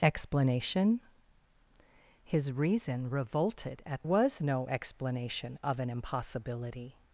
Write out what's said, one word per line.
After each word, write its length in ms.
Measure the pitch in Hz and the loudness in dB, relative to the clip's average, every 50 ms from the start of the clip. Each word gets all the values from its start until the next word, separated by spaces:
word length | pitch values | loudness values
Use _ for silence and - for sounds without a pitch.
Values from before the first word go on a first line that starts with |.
Explanation? 960 | - 151 - - - - - 143 135 131 123 123 - - - 185 190 214 233 240 - - - - _ _ _ _ _ _ _ _ _ _ _ - - _ - - - - _ _ _ | 4 4 2 2 -4 0 2 4 4 4 4 2 0 0 2 4 4 4 4 2 -2 -14 -20 -20 _ _ _ _ _ _ _ _ _ _ _ -20 -20 _ -20 -20 -20 -20 _ _ _
His 280 | - - 156 135 139 | 0 0 2 2 0
reason 580 | 123 131 147 165 208 233 - - 127 123 127 123 | 0 0 2 2 2 0 0 -2 -4 -4 -2 -2
revolted 760 | 131 139 131 - - 151 165 214 - - - 147 131 - - | -2 -2 -2 0 0 2 2 2 0 -4 -10 -10 -10 -10 -8
at 200 | - 139 - | -8 -8 -6
was 400 | - 156 185 208 247 277 - - | 0 2 4 4 4 4 2 0
no 260 | 156 143 139 127 127 | 0 2 2 2 0
explanation 920 | 131 131 123 - - - - 131 131 127 123 120 120 - - - 120 127 - - | -2 -4 -4 -4 -8 -8 -4 -4 -2 -2 -2 -4 -4 -6 -6 -6 -8 -10 -4 -2
of 160 | 143 135 123 | -2 -2 0
an 120 | 127 123 | -2 -4
impossibility. 1040 | 117 120 - - - 127 120 - - 123 110 127 120 120 120 120 - 127 120 127 - _ _ _ | -4 -4 -6 -4 -4 -4 -4 -4 -6 -6 -6 -4 -6 -6 -6 -8 -8 -10 -12 -14 -16 _ _ _